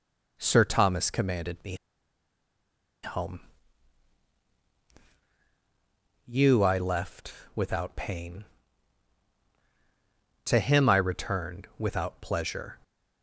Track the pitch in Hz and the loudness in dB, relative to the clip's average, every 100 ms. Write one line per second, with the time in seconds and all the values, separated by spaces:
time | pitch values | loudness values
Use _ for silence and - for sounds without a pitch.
0 | _ _ _ _ - 120 107 - 98 90 | _ _ _ _ 2 4 4 4 2 2
1 | - - 95 90 85 90 - 92 _ _ | -2 -2 -4 -4 -6 -8 -10 -12 _ _
2 | _ _ _ _ _ _ _ _ _ _ | _ _ _ _ _ _ _ _ _ _
3 | - 95 87 87 - _ _ _ _ _ | -10 -8 -8 -10 -16 _ _ _ _ _
4 | _ _ _ _ _ _ _ _ _ - | _ _ _ _ _ _ _ _ _ -20
5 | _ _ _ _ _ _ _ _ _ _ | _ _ _ _ _ _ _ _ _ _
6 | _ _ - 120 139 120 95 95 92 87 | _ _ -6 2 6 6 4 2 0 -2
7 | 87 - - - - - 95 90 90 - | -4 -12 -20 -20 -10 -6 -2 -2 -4 -8
8 | - 87 85 87 107 _ _ _ _ _ | -6 -8 -10 -14 -18 _ _ _ _ _
9 | _ _ _ _ _ _ _ _ _ _ | _ _ _ _ _ _ _ _ _ _
10 | _ _ _ _ - 117 110 147 131 98 | _ _ _ _ 0 0 4 4 6 4
11 | 92 90 - 95 82 87 - - 107 95 | 2 -4 -6 -6 -6 -12 -18 -6 -4 -2
12 | 87 - - 92 82 - 82 - _ _ | -6 -8 -6 -4 -4 -8 -12 -18 _ _
13 | _ _ | _ _